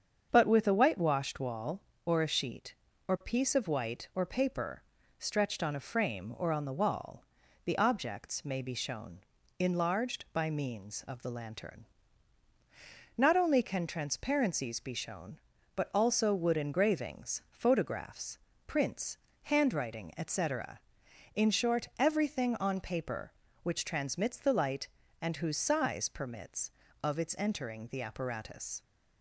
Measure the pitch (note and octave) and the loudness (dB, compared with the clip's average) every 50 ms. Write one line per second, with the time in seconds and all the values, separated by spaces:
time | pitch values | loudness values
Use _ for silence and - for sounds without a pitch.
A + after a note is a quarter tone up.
0 | _ _ _ _ _ _ - A#3+ - - A3 A3 G#3+ G#3 G3 G3 B3 D#4 - - | _ _ _ _ _ _ 6 6 8 8 6 6 6 4 6 6 6 4 4 2
1 | E3+ D#3 C#3+ C#3 C#3 - - - C3+ B2 A#2 A2 A2 C3 F3 G3+ _ _ _ _ | 2 2 2 2 -2 -4 -6 -4 -4 -4 -4 -4 -4 -4 -6 -6 _ _ _ _
2 | _ E3+ E3+ D#3+ D#3+ C#3 - - - B2 A#2+ - _ - - _ _ _ _ _ | _ 0 2 2 2 2 0 -2 -2 -2 -8 -10 _ -18 -20 _ _ _ _ _
3 | _ - F#3 - - - - B3 C4+ - - C4+ G#3 E3 D3 C3+ A#2+ A2+ A#2+ - | _ -2 -2 -2 0 -2 0 0 2 4 2 2 2 2 0 0 0 -2 -6 -8
4 | - - _ F#3+ F3+ - - B3 C4+ C4 - - A2 D#2+ B1+ - _ _ _ _ | -12 -8 _ -4 -4 -2 0 0 0 0 0 -4 -6 -6 -6 -12 _ _ _ _
5 | _ _ _ _ - - - G#3 G#3 G3+ - - F3 D3+ C#3+ C#3+ - - - A3+ | _ _ _ _ -8 -2 0 0 0 0 0 -2 -2 -2 -2 -4 -6 -4 -2 0
6 | G#3+ C#3+ G#2+ F#2+ F#2 G#2+ - - F3 E3+ D#3 D3+ D3 C#3 C3 D3+ G#3 G3 B2+ - | 0 0 -2 -4 -8 -8 -6 -2 0 0 0 0 -2 -4 -2 0 0 0 0 -2
7 | - - - - _ _ _ _ _ _ _ _ _ F3+ - - G#3 A#3+ B3 G3 | -6 -10 -14 -16 _ _ _ _ _ _ _ _ _ -2 2 4 4 4 4 0
8 | - A#2+ G2+ G#2 - - - - - D3 C3+ C3+ B2+ C3 B2 - - - B2 A2 | -4 -6 -6 -8 -8 -8 -8 -6 -4 -4 -4 -4 -4 -4 -6 -6 -6 -6 -6 -8
9 | G2+ - E2+ F#2+ - _ _ _ _ _ _ _ F3+ F3+ F3 F3 E3+ E3+ F3+ G#3+ | -8 -12 -14 -16 -18 _ _ _ _ _ _ _ 0 2 2 2 2 2 2 0
10 | B3 B3 - - - - _ E3 D#3+ D#3+ D#3 D3 C#3+ B2+ A#2 G#2 F#2+ G#2 - - | -2 -2 -6 -10 -12 -6 _ -2 -2 0 0 -2 -2 -4 -4 -8 -10 -10 -10 -10
11 | - - C3 A#2 - C3 A#2+ A#2+ A#2 A2 G#2+ - - - - - A#2 _ _ _ | -8 -8 -10 -6 -6 -6 -6 -6 -8 -8 -10 -10 -12 -12 -14 -16 -20 _ _ _
12 | _ _ _ _ _ _ _ _ _ _ _ _ _ _ _ - - - - - | _ _ _ _ _ _ _ _ _ _ _ _ _ _ _ -20 -20 -20 -20 -20
13 | - _ _ - B3+ D4+ E4+ F#4 F4+ E4 D4 B3+ A#3 - G3 F#3 E3+ D#3+ - E3+ | -20 _ _ 4 6 6 8 6 6 6 6 4 4 2 0 -2 -2 -2 -4 -4
14 | D3 B2+ - - - B3 C#4+ D4 B3+ F#3+ D#3 - C#3 A#2 A#2 - _ C3+ A#2+ - | -2 -2 -4 -4 -2 0 2 2 2 2 0 -2 -4 -4 -6 -6 _ -6 -6 -6
15 | - - G#2+ F2 E2+ G2 D#3 - _ _ _ _ _ _ _ - - - - G3+ | -8 -8 -10 -12 -12 -12 -14 -16 _ _ _ _ _ _ _ -4 -4 0 2 4
16 | A3 A#3+ A#3+ - A3+ G#3+ G3+ F#3 E3 E3+ D#3+ D#3 C#3+ D3 C#3+ F3 G3+ A3 G3 B2 | 4 4 4 2 2 2 2 2 2 2 2 2 0 0 2 4 4 4 4 0
17 | B2 E2 C#2+ - - - - - _ _ _ - - A#3+ C4 A3+ - - A#2+ F#2+ | -2 -8 -8 -10 -8 -8 -8 -8 _ _ _ 0 4 4 6 6 4 0 -2 -6
18 | - - - - - - - _ _ _ _ _ _ - - - A#3 B2+ - - | -6 -10 -10 -10 -10 -10 -10 _ _ _ _ _ _ -4 0 0 0 0 0 -6
19 | - - - _ _ _ _ _ - - D4 D4 D4 C4 F#3 D3+ B2+ A2+ A2 A2 | -8 -8 -8 _ _ _ _ _ -4 0 2 4 4 4 2 0 -2 -2 -6 -8
20 | G2 D#2+ - - D#3+ - - - F3 D3 C3+ A#2+ - - - - _ _ _ _ | -10 -10 -8 -8 -4 -2 0 0 0 0 0 -2 -4 -8 -12 -16 _ _ _ _
21 | _ _ - - - - - - G#3+ A3 G3+ - - A#3 A#3 A#3+ - - _ - | _ _ -20 -20 -20 -8 0 4 4 4 4 4 2 2 2 2 0 -4 _ 2
22 | B3+ D#4 D4+ D#4 D4+ C#4+ - - B3 B3 A#3 - F#3+ G3 F#3+ F#3+ - - F#3 E3 | 2 4 4 4 0 0 0 0 0 0 0 0 0 -2 -2 -2 -4 -2 -4 -4
23 | D#3 - A#2+ C2+ - - _ _ _ _ _ _ - F3 E3+ - - - - D3 | -2 -4 -6 -6 -6 -10 _ _ _ _ _ _ -4 -2 -2 -2 -4 -4 -4 -4
24 | C#3 C#3 - - G3 A#3+ - - - C#4 B3+ F#3+ D3 C3+ C3+ C#3 - - _ _ | -2 -2 -2 -2 -2 -2 -2 0 0 2 2 4 2 0 -2 -4 -8 -12 _ _
25 | _ _ _ _ E3 E3 D#3+ C#3 E3+ D#3+ D3+ - - - D4 D#4+ D4+ C3 F#2+ E2+ | _ _ _ _ -4 -4 -2 -2 -2 -2 0 0 0 2 2 2 0 -2 -2 -4
26 | - - _ - C#3+ B2 A#2 G#2+ D#2+ - - - - - _ _ _ _ _ _ | -6 -6 _ -6 -8 -8 -8 -12 -12 -10 -8 -8 -8 -8 _ _ _ _ _ _
27 | - D3+ D3 D#3 E3 D#3 - - G3+ G#3+ G3+ - C#3+ A2+ A2 A2 A2 A#2 - C3 | -4 -4 -2 -2 -4 -4 -4 -2 -2 -2 -2 -2 -6 -6 -6 -8 -10 -8 -6 -6
28 | A#2+ A2 - - C3 B2+ A#2 A2 G#2+ - - - - - - - _ _ _ _ | -6 -6 -6 -4 -4 -4 -4 -6 -8 -10 -12 -10 -10 -10 -10 -12 _ _ _ _
29 | _ _ _ _ | _ _ _ _